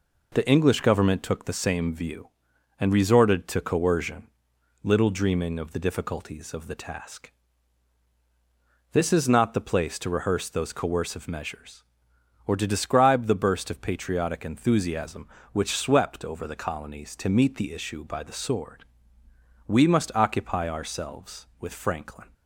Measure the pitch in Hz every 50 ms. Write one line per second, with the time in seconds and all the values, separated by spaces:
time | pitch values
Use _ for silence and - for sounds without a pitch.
0 | _ _ _ _ _ _ - 120 110 123 135 160 156 143 110 - - 117 107 101
1 | 98 98 95 87 - - 98 - - - 87 - - 101 90 87 85 85 82 82
2 | 87 80 76 - - _ _ _ _ _ _ _ _ _ _ _ 98 98 98 101
3 | 98 95 117 120 117 104 98 87 - - - 90 - - - 85 85 90 87 85
4 | 73 - 78 80 - _ _ _ _ _ _ _ _ _ _ _ - 98 104 104
5 | 113 107 92 92 101 98 90 87 87 85 82 82 78 76 - - 85 90 - -
6 | 82 - 90 78 - - 78 76 73 - - 80 80 87 80 - - - - -
7 | - - - - - - _ _ _ _ _ _ _ _ _ _ _ _ _ _
8 | _ _ _ _ _ _ _ _ _ _ _ _ _ _ _ _ _ _ - 147
9 | 165 - 185 165 135 127 123 117 117 110 - 107 - - - 95 82 78 - -
10 | - 92 87 82 - 101 92 82 - - - 87 80 - - - - 85 85 87
11 | 82 - - 85 - - 82 76 71 - - - - - - - _ _ _ _
12 | _ _ _ _ _ _ _ _ _ - 101 95 107 98 104 - - - - 127
13 | 127 135 135 123 117 107 104 92 - 98 92 - - - 85 - - - 92 -
14 | - - 92 87 85 85 82 - - 80 78 - - 120 117 107 90 87 80 80
15 | 78 76 85 - - _ - - - _ - 101 95 - - - - - 135 139
16 | 104 - - - - 80 80 76 - 78 76 - - 82 80 76 76 73 73 73
17 | 73 - - - - 95 95 117 135 135 135 - 98 71 82 76 - - - 78
18 | 76 - - 73 76 - - - - - 127 98 76 - - - - _ _ _
19 | _ _ _ _ _ - _ _ _ _ _ _ _ - 101 120 147 165 175 156
20 | - - - 110 110 107 - 101 - - - 90 85 82 80 78 80 - - -
21 | 82 71 - 85 90 - - - - _ _ _ - 87 - - - 107 87 78
22 | 73 - - - - _ _ _ _